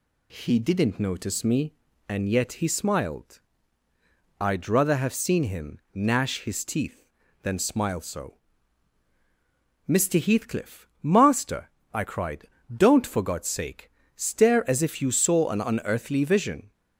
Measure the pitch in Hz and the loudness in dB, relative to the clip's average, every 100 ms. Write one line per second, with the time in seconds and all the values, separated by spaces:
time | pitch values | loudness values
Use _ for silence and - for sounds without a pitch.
0 | _ _ _ - - 117 117 185 127 95 | _ _ _ -10 0 0 2 0 0 0
1 | 101 87 98 - 110 123 151 _ _ _ | -4 -4 -6 -4 0 0 -2 _ _ _
2 | - 101 101 117 120 - 165 - 202 196 | -8 -4 0 0 -2 -4 -4 -2 0 -2
3 | 92 69 - - _ _ _ _ _ _ | -2 -8 -14 -20 _ _ _ _ _ _
4 | _ _ _ _ 101 98 85 113 147 139 | _ _ _ _ -2 -2 0 2 2 0
5 | 131 - - 180 123 90 73 78 _ 98 | -2 -4 0 0 0 -4 -8 -14 _ -4
6 | 104 120 131 - - 101 - 151 120 - | 0 0 0 -4 -6 -8 -4 -4 -4 -8
7 | _ _ _ _ 98 92 - 107 104 90 | _ _ _ _ -4 -4 -4 -2 -2 -4
8 | - - 65 _ _ _ _ _ _ _ | -10 -12 -14 _ _ _ _ _ _ _
9 | _ _ _ _ _ _ _ _ - 180 | _ _ _ _ _ _ _ _ 0 0
10 | - 170 165 220 - - - - - _ | 2 0 2 0 0 -10 -10 -20 -20 _
11 | 143 196 277 - - 65 - _ _ 110 | 2 6 6 4 -4 -8 -8 _ _ -6
12 | 101 - 85 73 - _ _ 117 208 285 | -6 -6 -6 -8 -14 _ _ 4 6 6
13 | - 117 95 87 - - 73 - - _ | 4 -4 -2 -4 -4 -6 -8 -10 -20 _
14 | _ - - - 220 240 - 131 160 - | _ -10 -8 4 4 4 2 0 0 -2
15 | 135 - - 170 156 101 117 110 - 117 | -2 0 2 2 2 -2 -2 -2 0 -4
16 | - 139 143 202 123 76 98 _ _ | -2 -2 2 0 0 -10 -14 _ _